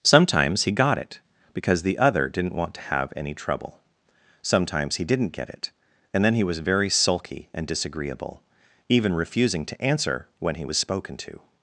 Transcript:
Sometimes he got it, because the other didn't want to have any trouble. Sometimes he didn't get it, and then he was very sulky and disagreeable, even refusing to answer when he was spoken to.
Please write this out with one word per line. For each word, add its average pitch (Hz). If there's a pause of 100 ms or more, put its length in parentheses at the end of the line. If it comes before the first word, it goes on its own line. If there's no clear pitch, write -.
Sometimes 98
he -
got 131
it, - (340)
because 87
the 95
other 92
didn't 87
want 85
to -
have 67
any 73
trouble. - (640)
Sometimes 82
he -
didn't 123
get 65
it, - (420)
and 98
then 113
he 113
was 87
very 95
sulky 87
and 80
disagreeable, 73 (480)
even 110
refusing 87
to -
answer 127 (120)
when 82
he 78
was 71
spoken 92
to. - (220)